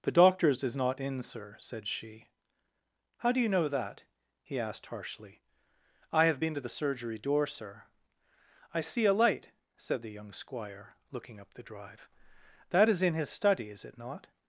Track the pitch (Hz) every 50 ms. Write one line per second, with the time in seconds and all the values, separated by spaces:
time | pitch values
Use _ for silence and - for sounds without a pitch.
0 | - 135 127 165 175 185 185 185 175 151 131 123 139 123 113 135 127 127 131 -
1 | 135 139 135 131 120 - - 117 104 104 101 - - - 127 110 101 - - -
2 | - 113 110 110 - _ _ _ _ _ _ _ _ _ _ _ _ _ _ _
3 | _ _ _ _ - 240 240 254 240 214 196 185 160 143 139 131 107 101 - -
4 | - _ _ _ _ _ _ _ _ _ 143 127 113 110 104 - - - 120 104
5 | 95 - - - 113 98 95 _ _ _ _ _ _ _ _ _ _ _ _ _
6 | _ _ - 160 160 165 151 131 160 160 156 147 123 120 - - 151 143 139 120
7 | 120 117 113 107 - 139 143 147 147 143 - - 110 101 101 107 - _ _ _
8 | _ _ _ _ _ _ _ _ _ _ _ _ - _ - 170 151 - - 240
9 | 220 202 196 208 233 226 147 - - - _ _ _ _ _ - - - 147 120
10 | 113 110 104 104 104 101 101 - - - 135 120 107 101 98 101 101 - - _
11 | _ _ - 120 - - 110 104 101 _ _ - 117 - 110 101 101 95 - -
12 | - _ _ _ - - - - - - - _ - _ - 180 214 226 202 160
13 | 185 175 156 160 151 - - - - 202 196 135 110 104 104 104 - 120 - -
14 | 117 123 143 - - _ _ _ _